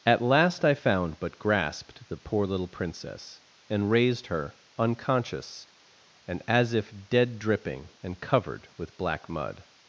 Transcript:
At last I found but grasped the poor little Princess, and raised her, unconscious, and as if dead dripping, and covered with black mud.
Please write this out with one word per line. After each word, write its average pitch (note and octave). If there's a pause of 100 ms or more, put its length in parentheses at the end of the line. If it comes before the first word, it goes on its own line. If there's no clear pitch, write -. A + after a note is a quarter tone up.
At A#2+
last D3+
I D3
found F#2
but E2+
grasped F#2+
the -
poor G#2
little F#2
Princess, - (260)
and G#2
raised A#2+
her, D#2 (200)
unconscious, A#2 (600)
and F2
as A#2
if A2 (160)
dead B2
dripping, F#2 (120)
and F2+
covered - (100)
with E2+
black E2
mud. C#2 (240)